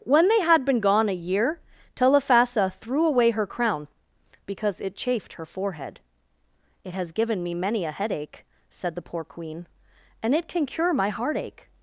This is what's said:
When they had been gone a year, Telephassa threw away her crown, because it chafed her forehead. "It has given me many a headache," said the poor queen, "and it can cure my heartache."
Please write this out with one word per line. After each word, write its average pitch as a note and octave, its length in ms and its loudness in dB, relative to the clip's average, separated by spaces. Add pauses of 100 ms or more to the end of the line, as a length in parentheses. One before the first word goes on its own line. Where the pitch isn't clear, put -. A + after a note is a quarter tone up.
When D#4 240 4
they A4 140 4
had D#4+ 240 4
been B3+ 140 2
gone G#3 300 4
a G3 40 0
year, F#3+ 460 -2 (360)
Telephassa B3 760 4
threw C#4 340 -2
away B3 260 4
her G#3 140 -2
crown, F#3 440 -4 (580)
because G3+ 340 -4
it F#3+ 140 -6
chafed - 380 -4
her E3 120 -12
forehead. D#3+ 540 -8 (880)
"It F3+ 80 -8
has F3 180 -4
given G#3+ 320 -2
me F3 100 -4
many F#3 320 -2
a D#3 60 -4
headache," F3 540 -6 (240)
said E3+ 260 -6
the F3 60 -6
poor E3 240 -8
queen, E3 420 -10 (560)
"and A3+ 100 2
it E4 140 0
can D#4 200 0
cure E4+ 260 -2
my G#3 160 0
heartache." A3 600 -6 (140)